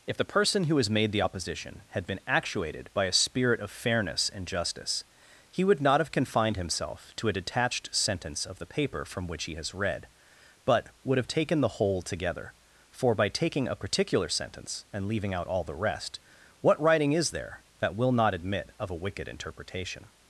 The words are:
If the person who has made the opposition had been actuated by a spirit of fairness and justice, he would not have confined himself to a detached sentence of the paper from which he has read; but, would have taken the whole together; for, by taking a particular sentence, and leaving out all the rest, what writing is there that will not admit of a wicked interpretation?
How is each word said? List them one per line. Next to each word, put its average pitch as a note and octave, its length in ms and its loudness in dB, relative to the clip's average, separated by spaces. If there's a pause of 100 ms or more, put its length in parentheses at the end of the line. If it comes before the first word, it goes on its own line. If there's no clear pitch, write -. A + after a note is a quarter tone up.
If A#2+ 100 -4
the B2+ 100 0
person G3+ 400 2
who D#3 120 4
has A#2 120 4
made G#2+ 220 4
the G2 120 2
opposition F2+ 680 -4
had F#2+ 160 -4
been G2 220 -6
actuated F2+ 640 -2
by G2 140 2
a F2+ 80 -2
spirit B2 480 2
of G2+ 80 -8
fairness A2+ 600 0
and F#2 160 -8
justice, - 600 -4 (440)
he F3+ 140 0
would F#3+ 160 6
not C#3 220 6
have D3 100 -2
confined A2+ 460 2
himself E2 580 -6
to A2 140 0
a F#2+ 40 0
detached - 640 -2
sentence F2 480 -2
of - 140 -10
the E2+ 80 -10
paper D#2+ 400 -2
from F#2 200 -6
which E2+ 180 -6
he E2 100 -8
has D#2 200 -8
read; F#2 340 -2 (580)
but, A2+ 240 4 (140)
would C3 120 2
have B2+ 120 2
taken D#3 340 2
the - 180 0
whole G2 220 2
together; F2 500 -4 (400)
for, B2 220 4
by G2+ 160 2
taking D3+ 400 0
a G2 60 -2
particular G#2+ 520 0
sentence, - 640 -6
and G2 160 -4
leaving G2+ 260 -2
out F2 140 -2
all F2+ 160 0
the D#2 100 -6
rest, F2+ 460 -4 (400)
what - 180 6
writing D3+ 360 4
is D#3+ 160 2
there - 340 -8 (160)
that F#2 160 0
will B2+ 160 2
not A2 220 4
admit F#2 440 -4
of G2+ 120 -6
a E2+ 100 -6
wicked F2+ 300 -6
interpretation? - 760 -10 (220)